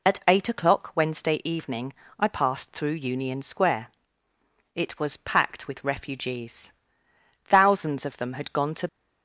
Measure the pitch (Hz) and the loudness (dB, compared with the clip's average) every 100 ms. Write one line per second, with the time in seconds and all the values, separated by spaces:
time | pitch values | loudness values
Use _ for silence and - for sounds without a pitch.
0 | 190 196 - 196 214 - 170 - - - | 0 2 4 4 2 2 4 4 0 0
1 | 160 156 165 156 165 165 147 117 131 - | 0 0 -2 -2 -2 -6 -6 -6 -6 -12
2 | - - 214 - 131 139 - - 147 160 | -20 -4 -4 0 -2 0 -8 -6 -4 -4
3 | 131 127 131 135 - - 185 113 117 _ | -4 -4 -4 -6 -8 0 2 2 -6 _
4 | _ _ _ _ _ _ _ - 170 - | _ _ _ _ _ _ _ -6 -6 -4
5 | 147 - - 180 - - - 135 139 139 | -4 -4 0 0 0 -6 -12 -4 -4 -4
6 | - 131 127 123 117 - - _ _ _ | -8 -6 -6 -6 -8 -10 -12 _ _ _
7 | _ _ _ _ _ 190 196 196 160 139 | _ _ _ _ _ 6 8 4 0 -2
8 | 147 - 127 127 - - 143 160 175 _ | -4 -6 -8 -6 -4 -2 -2 -2 -8 _
9 | _ _ | _ _